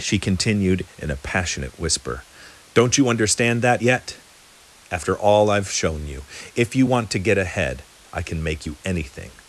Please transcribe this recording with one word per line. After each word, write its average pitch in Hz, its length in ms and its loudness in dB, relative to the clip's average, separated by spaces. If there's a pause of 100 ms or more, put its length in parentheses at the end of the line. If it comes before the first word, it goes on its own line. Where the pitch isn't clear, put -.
She - 180 0
continued 95 680 0 (100)
in 78 140 -6
a 71 40 -4
passionate 73 640 -6
whisper. 65 460 -4 (480)
"Don't 120 240 4
you 139 100 4
understand 117 540 2
that 120 220 2
yet? 120 400 0 (680)
After 90 280 -2
all 104 320 6
I've 101 180 0
shown 76 380 -4
you. 71 180 -12 (300)
If 120 200 0
you 131 120 4
want 120 260 0
to - 80 -2
get 98 180 2
ahead, 85 480 -4 (280)
I 82 100 -6
can 80 200 -6
make 78 240 -6
you 76 200 -10
anything. 85 460 -6 (180)